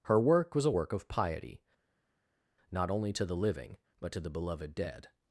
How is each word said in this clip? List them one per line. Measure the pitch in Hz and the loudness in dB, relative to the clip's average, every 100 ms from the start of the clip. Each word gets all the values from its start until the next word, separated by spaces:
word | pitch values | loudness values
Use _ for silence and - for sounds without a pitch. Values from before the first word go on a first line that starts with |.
Her | - 110 | 6 4
work | 123 170 165 | 6 4 4
was | 147 | 0
a | 143 | 2
work | 92 78 | 2 0
of | 101 - | -4 -4
piety, | - 92 80 - - _ _ _ _ _ _ _ _ _ _ _ | -2 0 -2 -8 -18 _ _ _ _ _ _ _ _ _ _ _
not | 92 90 | -2 0
only | 101 104 | 0 -2
to | 101 | -2
the | 87 87 | -2 0
living, | 107 76 60 - _ _ | 0 -2 -10 -18 _ _
but | 85 | -8
to | 98 | -6
the | 80 | -6
beloved | 80 85 80 78 | -4 -4 -4 -6
dead. | 76 82 - - _ _ | -6 -6 -8 -20 _ _